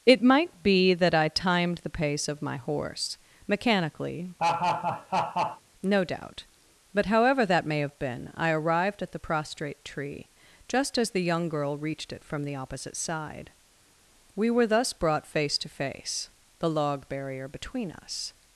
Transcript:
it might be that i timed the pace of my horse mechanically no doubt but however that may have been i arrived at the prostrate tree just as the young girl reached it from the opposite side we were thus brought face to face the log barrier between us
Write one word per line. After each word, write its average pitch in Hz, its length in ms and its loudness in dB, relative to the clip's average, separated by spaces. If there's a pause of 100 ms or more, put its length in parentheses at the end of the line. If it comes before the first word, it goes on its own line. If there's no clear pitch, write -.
it 247 180 8
might 269 400 4
be 185 320 6
that 170 180 4
i 156 140 4
timed 175 560 0
the 170 60 -6
pace 151 380 -2
of 147 140 -6
my 135 160 -6
horse - 600 -6 (300)
mechanically 175 800 0 (1500)
no 196 220 2
doubt - 400 -10 (500)
but 202 120 2
however 233 380 4
that 170 220 2
may 151 140 0
have 143 200 -4
been 135 340 -6
i 165 160 0
arrived 165 520 0
at 170 100 -10
the 165 80 -10
prostrate 151 640 -6
tree - 460 -10 (360)
just 254 320 0
as 226 120 0
the 185 120 0
young 170 260 0
girl 147 300 -2
reached 156 340 -6
it - 120 -14
from 147 200 -6
the 143 120 -6
opposite 131 400 -10
side 160 560 -8 (800)
we 226 160 2
were 233 160 4
thus 220 280 2
brought 156 320 0
face 147 340 0
to - 100 -6
face - 600 -8 (280)
the 170 120 0
log 143 360 -2
barrier 135 420 -8
between 170 420 -8
us - 420 -10 (240)